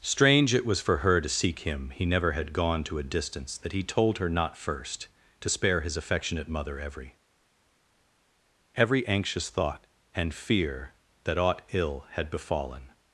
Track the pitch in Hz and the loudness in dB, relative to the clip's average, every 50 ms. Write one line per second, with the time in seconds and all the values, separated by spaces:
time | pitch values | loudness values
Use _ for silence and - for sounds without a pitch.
0 | - - - - 135 139 139 143 147 127 120 120 - 113 98 82 - - 90 78 | -2 -4 2 6 6 8 8 6 6 4 4 2 2 2 0 0 2 2 2 4
1 | 87 98 90 87 78 73 - - - 92 82 - - 82 73 69 67 65 - - | 4 4 4 4 4 0 -2 0 0 0 0 -2 -4 -4 -4 -4 -6 -10 -4 -2
2 | 92 87 90 92 87 85 71 80 76 73 78 90 85 82 82 80 73 - 80 76 | 0 2 2 4 2 2 0 -2 -4 -4 -2 0 0 2 0 0 -2 -4 -6 -6
3 | 71 67 - 85 76 - - 71 65 - - - - 85 - 98 92 - - 117 | -6 -2 -4 -4 -4 -4 -8 -10 -10 -10 -12 -10 -8 -6 -4 -4 -4 0 2 4
4 | 113 110 104 - 92 85 82 85 82 80 - - - - 73 67 65 - - - | 4 4 2 0 -2 0 2 0 0 -2 -4 -8 -6 -6 -6 -6 -6 -10 -10 -10
5 | - - _ _ _ _ _ _ - 104 - - - 98 92 85 76 85 78 82 | -12 -18 _ _ _ _ _ _ -4 -4 -2 0 2 2 2 2 -2 -4 -6 -6
6 | - - 95 82 - - 85 80 76 80 80 76 73 76 71 71 73 73 - - | -2 -2 -2 -2 -2 -4 -4 -6 -4 -4 -6 -6 -4 -6 -8 -8 -10 -10 -10 -12
7 | 67 69 _ _ _ _ _ _ _ _ _ _ _ _ _ _ _ _ _ _ | -16 -16 _ _ _ _ _ _ _ _ _ _ _ _ _ _ _ _ _ _
8 | _ _ _ _ _ _ _ _ _ _ _ _ _ _ _ - 117 110 135 131 | _ _ _ _ _ _ _ _ _ _ _ _ _ _ _ 2 4 4 4 2
9 | 120 - 98 101 95 - - 92 - - - 95 85 73 69 - _ _ _ _ | 2 2 2 2 2 0 -4 -4 -6 -2 0 0 0 0 -2 -6 _ _ _ _
10 | _ _ _ 92 85 82 76 - - - 117 98 82 71 67 65 65 - _ _ | _ _ _ -2 -2 -2 -4 -8 -2 0 2 2 2 -2 -4 -8 -12 -14 _ _
11 | _ _ _ _ _ - 80 87 90 92 90 - - - - 95 85 76 69 69 | _ _ _ _ _ -2 0 2 2 2 0 -2 -6 -4 -2 0 0 0 -2 -8
12 | - - - - 80 76 - 78 - - 85 76 69 64 65 67 67 69 - _ | -12 -8 -6 -6 -6 -4 -6 -10 -4 -2 -2 -2 -2 -6 -10 -14 -16 -20 -20 _
13 | _ _ | _ _